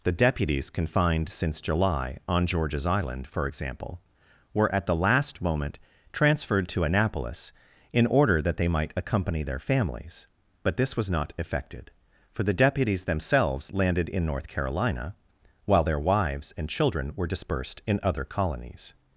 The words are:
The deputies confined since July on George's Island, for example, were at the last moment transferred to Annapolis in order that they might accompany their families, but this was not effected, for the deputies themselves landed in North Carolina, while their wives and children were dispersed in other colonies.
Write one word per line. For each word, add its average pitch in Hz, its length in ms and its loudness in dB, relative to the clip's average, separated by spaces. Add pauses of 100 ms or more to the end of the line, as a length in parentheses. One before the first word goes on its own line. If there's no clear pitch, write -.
The 92 80 2
deputies 85 600 2
confined 82 580 2
since 80 320 -2
July 78 560 0 (100)
on 87 200 2
George's 78 400 -2
Island, 67 400 -2
for 71 200 -4
example, 69 540 -8 (540)
were 107 200 2
at 98 120 0
the 87 100 2
last 107 460 0
moment 78 360 -2 (360)
transferred 139 560 2
to 87 160 0
Annapolis 80 680 0 (400)
in 117 140 4
order 113 340 4
that 80 180 0
they 87 100 2
might 78 280 0
accompany 87 460 -2
their 67 160 -4
families, 85 720 -4 (340)
but 92 140 0
this 131 200 0
was 98 140 -2
not 76 260 0
effected, - 540 -6 (400)
for - 140 -2
the 98 100 4
deputies 127 500 2
themselves 80 680 0
landed 90 340 2
in 87 160 -2
North 71 220 -4
Carolina, 73 680 -4 (500)
while 95 160 6
their 78 180 2
wives 78 560 0
and 78 140 -4
children 85 460 0
were 90 100 -2
dispersed - 600 -4
in 104 180 2
other 76 200 0
colonies. 69 680 -6 (220)